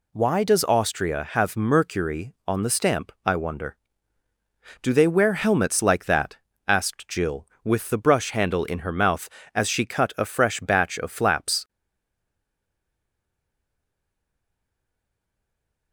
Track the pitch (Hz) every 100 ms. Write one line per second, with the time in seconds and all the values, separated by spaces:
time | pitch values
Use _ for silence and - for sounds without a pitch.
0 | _ 110 120 180 214 208 - 117 107 -
1 | 90 73 73 117 101 110 110 151 156 101
2 | 82 76 107 _ - 95 113 - 190 92
3 | 73 _ - 90 82 76 71 _ _ _
4 | _ _ _ _ _ _ - - 127 127
5 | 165 170 214 185 214 190 92 - 104 92
6 | - 78 - - _ _ - 101 - -
7 | - - 82 69 - _ 110 113 - 113
8 | 147 135 - 113 98 90 - 85 92 85
9 | 101 82 - - - 110 107 - 113 -
10 | 123 - - - 117 - 90 98 87 -
11 | 85 - 113 76 - - - _ _ _
12 | _ _ _ _ _ _ _ _ _ _
13 | _ _ _ _ _ _ _ _ _ _
14 | _ _ _ _ _ _ _ _ _ _
15 | _ _ _ _ _ _ _ _ _